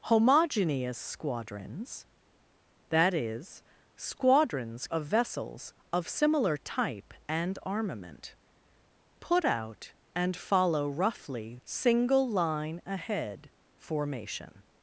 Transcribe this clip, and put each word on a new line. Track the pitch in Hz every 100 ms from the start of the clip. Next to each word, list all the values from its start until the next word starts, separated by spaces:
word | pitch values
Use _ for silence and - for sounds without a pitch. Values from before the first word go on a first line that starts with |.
Homogeneous | - 226 226 294 339 220 170 135 123 123
squadrons, | - - 151 120 107 104 - 135 247 - - _ _ _ _ _ _ _ _
that | - 180
is, | 180 113 113 175 - _ _ _
squadrons | - - - 254 269 302 139 117 117 -
of | 160
vessels | 147 214 240 - 117 117 - _ _
of | 180 170
similar | - 302 311 202 147
type | - - 202 104 - - -
and | 160 175 190
armament, | 185 208 214 113 87 71 - - _ _ _ _ _ _ _ _
put | - 349 302
out | 117 110 110 - _ _
and | 175 180 180
follow | - 185 185 156 143
roughly | 143 196 - - 123 110 123
"single | - - 247 233 240 269 262
line | 202 165 151 151 165 -
ahead" | 190 - 196 113 101 - _ _ _
formation. | - 151 147 135 98 - - - _ _